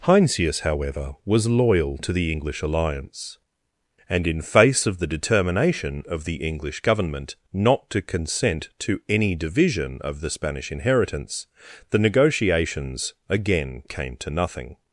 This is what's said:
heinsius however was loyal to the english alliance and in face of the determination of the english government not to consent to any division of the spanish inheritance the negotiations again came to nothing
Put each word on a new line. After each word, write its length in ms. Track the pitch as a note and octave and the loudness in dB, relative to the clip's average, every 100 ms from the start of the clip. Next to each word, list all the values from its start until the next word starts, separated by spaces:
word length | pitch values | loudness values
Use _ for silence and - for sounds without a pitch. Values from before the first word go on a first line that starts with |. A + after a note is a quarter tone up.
heinsius 560 | - G3 F3 - E2 - | 6 6 6 2 0 0
however 520 | D#2+ D2 C#2+ C#2+ C#2+ C#2+ | -2 -2 -2 -6 -8 -10
was 220 | G2 A2+ A2 | 0 2 4
loyal 500 | A#2+ A#2+ F#2 C#2+ C#2 | 2 4 4 2 -4
to 120 | - | -2
the 220 | F2+ E2 | 0 0
english 320 | D#2 D2 - | -2 -4 -6
alliance 760 | D#2 D#2 E2 C#2 C#2+ - - - _ _ _ _ _ _ _ | -2 0 0 -2 -10 -14 -16 -16 _ _ _ _ _ _ _
and 180 | F2+ E2 | 0 0
in 140 | D#2+ | -2
face 460 | - A2 B2 C3 A2+ | 4 6 6 4 -2
of 120 | F2+ | -2
the 80 | E2 | -4
determination 960 | E2 - A2 F2+ F2+ E3 - C#2+ C#2+ - | -4 2 2 2 2 0 0 -4 -6 -6
of 180 | E2 | -6
the 120 | D#2+ E2 | -4 -4
english 440 | D#2+ D#2 D2 - | -4 -4 -6 -2
government 540 | - G#2+ F2 C#2 C#2 - _ | 0 0 0 -4 -10 -16 _
not 380 | F#2+ A2 C3+ _ | 0 2 2 _
to 100 | G#2 | -6
consent 680 | - F2+ D#2+ - A#2+ D#2+ - _ | -2 -6 -4 -2 0 -2 -8 _
to 220 | - G2 - | -4 -4 0
any 260 | G#2+ G#2+ | 2 2
division 640 | E2+ D#2+ G#2+ F3+ F#2+ C2 C2 | 0 -2 2 2 0 -6 -6
of 200 | D2 D2 | -8 -6
the 100 | D#2 | -8
spanish 400 | - D2+ C#2+ - | -4 -4 -6 -8
inheritance 760 | D2 A2 C3 G2 D2 - - - _ - - _ | -4 0 2 0 -4 -8 -12 -14 _ -20 -20 _
the 80 | A2 | 2
negotiations 1120 | G#2+ G#2 D3+ - G2+ E2 E2 - C2+ B1+ - _ _ | 4 6 4 4 2 2 0 -4 -8 -8 -10 _ _
again 540 | G2+ G2+ F2 C2+ B1 - | -2 2 0 0 -10 -12
came 260 | - C2 B1 | -8 -8 -8
to 140 | - | -4
nothing 460 | D#2 F2 - B1 F2 _ | -2 -2 -4 -12 -16 _